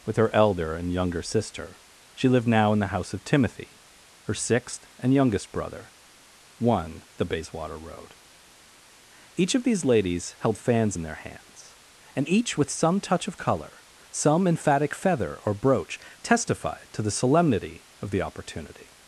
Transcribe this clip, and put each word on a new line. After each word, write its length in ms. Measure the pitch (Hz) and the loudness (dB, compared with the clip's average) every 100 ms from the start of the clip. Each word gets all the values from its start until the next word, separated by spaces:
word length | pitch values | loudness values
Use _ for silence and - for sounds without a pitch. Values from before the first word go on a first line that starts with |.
With 140 | - 110 | -2 2
her 160 | 110 | 4
elder 400 | 107 107 90 80 | 6 4 4 -4
and 180 | 80 90 | -4 -2
younger 300 | 90 90 85 | 0 0 -2
sister 580 | - 110 - - 82 - - - - | -2 -2 -2 -12 -14 -16 -20 -20 -20
she 120 | - 131 | 0 4
lived 200 | 123 117 | 4 4
now 260 | 110 107 | 4 4
in 60 | 107 | 2
the 140 | 98 | 0
house 200 | 95 87 | -2 -4
of 100 | 98 | -10
Timothy, 580 | - 151 107 - - - - - - - | 0 2 2 -2 -18 -20 -20 -20 -20 -14
her 100 | - | -8
sixth 520 | 107 - 117 - - - - | -6 0 0 0 -16 -16 -4
and 140 | 127 | 2
youngest 380 | 135 131 98 - | 4 4 0 -4
brother, 400 | 87 80 - - - - - - - - - | -8 -8 -12 -18 -20 -20 -20 -20 -20 -20 -2
one 460 | 117 104 80 82 - - | 0 0 -2 -14 -20 -8
the 80 | |
Bayswater 520 | 90 82 80 82 78 78 | -4 -4 -8 -10 -10 -12
Road. 380 | 80 - - - - - - - - - - - - - - | -14 -16 -20 -20 -20 -20 -20 -20 -20 -20 -20 -20 -20 -20 -10
Each 200 | - 180 | -2 0
of 80 | 262 | 0
these 220 | 247 208 | 0 0
ladies 500 | 143 113 92 87 - - | 4 4 4 -2 -6 -4
held 180 | 117 107 | -2 0
fans 400 | - 117 107 | 0 2 2
in 80 | 90 | -2
their 180 | 78 78 | -8 -10
hands, 540 | 80 - - - - - - - - | -14 -18 -20 -20 -20 -20 -20 -20 -8
and 120 | - 147 | -6 0
each 300 | 196 233 - | 0 0 -2
with 120 | 139 | -2
some 320 | - 160 190 | 2 2 2
touch 260 | - 180 - | 0 -2 -2
of 100 | - | -6
colour, 480 | - 92 69 - - - - | -2 -2 -4 -18 -20 -20 -14
some 360 | - 156 160 190 | 0 2 4 4
emphatic 480 | 160 - 143 147 | 2 2 2 0
feather 480 | - 190 156 82 76 - | 0 0 0 -2 -4 -4
or 80 | |
brooch, 440 | 101 135 117 78 - - - | 0 2 2 0 -12 -16 -16
testified 640 | - - - - 78 - - | 0 0 0 -4 -4 -8 -12
to 100 | - | -6
the 100 | 107 | -4
solemnity 760 | - 127 156 170 98 78 82 - - | 0 2 4 4 0 -2 -14 -20 -12
of 80 | 107 | -4
the 120 | 98 | -4
opportunity. 680 | 80 - - 87 73 - - - | -4 -8 -12 -12 -14 -18 -20 -20